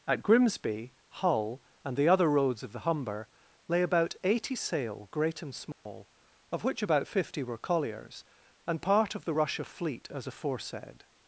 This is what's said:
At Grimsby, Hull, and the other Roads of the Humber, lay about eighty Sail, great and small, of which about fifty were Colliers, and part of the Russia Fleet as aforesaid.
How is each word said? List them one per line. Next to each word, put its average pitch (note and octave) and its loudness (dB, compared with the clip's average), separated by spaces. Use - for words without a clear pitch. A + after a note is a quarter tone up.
At B2 0
Grimsby, B2+ 4
Hull, A#2+ 0
and C3+ -4
the C#3+ 4
other F3 6
Roads C#3 2
of A2 -12
the - -10
Humber, A2+ -2
lay F3 2
about E3+ 2
eighty A3+ 0
Sail, A2 -4
great D#3+ -2
and C#3+ -10
small, G#2 -12
of D#3 -4
which - -2
about D#3 2
fifty - -2
were A#2 -6
Colliers, A#2 -4
and E3 -2
part G3+ 2
of - -8
the E3 -2
Russia D3 0
Fleet - -6
as C3 -8
aforesaid. B2 -8